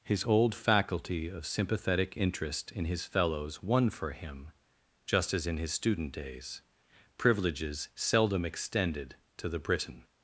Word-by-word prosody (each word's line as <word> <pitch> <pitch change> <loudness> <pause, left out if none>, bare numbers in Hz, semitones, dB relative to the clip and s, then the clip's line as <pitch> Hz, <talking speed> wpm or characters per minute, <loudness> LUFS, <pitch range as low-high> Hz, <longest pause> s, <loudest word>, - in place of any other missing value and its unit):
His 100 -3 0
old 110 0 +4
faculty 90 -6 +2
of 85 -4 -9
sympathetic 95 -2 0
interest 90 -7 -2
in 85 - -4
his 90 0 -2
fellows 80 -5 -1
won 120 +3 +4
for - - -6
him, 75 0 -12 0.5
just - - +2
as 85 -3 0
in 85 -2 -2
his 80 -1 -3
student 80 -11 0
days, 65 -3 -9 0.6
privileges 80 - +1
seldom 100 -6 +3
extended 80 -4 -2 0.2
to - - -4
the - - -4
Briton. - - -2
85 Hz, 140 wpm, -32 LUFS, 80-100 Hz, 0.6 s, old